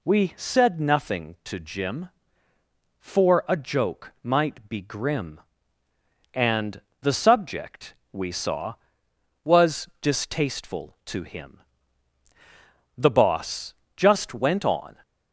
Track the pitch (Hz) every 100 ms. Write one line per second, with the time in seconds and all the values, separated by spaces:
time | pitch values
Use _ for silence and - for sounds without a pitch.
0 | 160 208 185 - - 262 247 165 147 147
1 | - 92 80 87 - 92 76 98 92 127
2 | 180 _ _ _ _ _ _ _ _ _
3 | - 196 180 175 - 170 131 143 104 80
4 | - _ 120 135 151 - 104 110 98 104
5 | 131 143 85 76 _ _ _ _ _ _
6 | _ _ _ 131 120 110 107 98 _ _
7 | 143 131 214 233 165 82 76 - - _
8 | _ 98 92 87 - 76 95 113 _ _
9 | _ _ _ _ 147 175 170 147 - _
10 | 147 139 - - 143 - - 82 76 _
11 | - 98 80 87 69 80 _ _ _ _
12 | _ _ _ _ - - _ _ _ -
13 | 143 120 101 80 - - - _ _ -
14 | 196 202 - 113 131 190 139 80 - -
15 | _ _ _